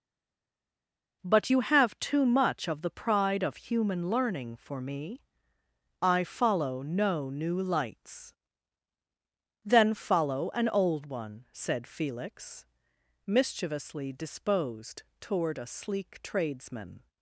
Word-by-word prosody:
But 215 +6 +4
you 260 0 +5
have 275 -4 +5
too 285 -1 +2
much 255 -6 +3
of 155 -1 -3
the 175 - -3
pride 200 -3 +1
of - - -1
human 200 -7 -1
learning 185 - -1
for 140 +2 -9
me. 140 - -7 0.8
I 180 0 +4
follow 155 - 0
no 170 -4 0
new 165 +6 -2
lights." 160 - -4 1.3
"Then 220 0 +7
follow 155 -10 0
an 235 -1 +2
old 175 -9 +1
one," 115 -3 -10
said 120 -1 -4
Felix, 130 - -7 0.6
mischievously 155 - -1
disposed 140 - -3 0.2
toward 165 - -2
a 120 - -7
sleek 195 - -7
tradesman. 130 - -5
175 Hz, 110 wpm, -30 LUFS, 140-210 Hz, 1.3 s, Then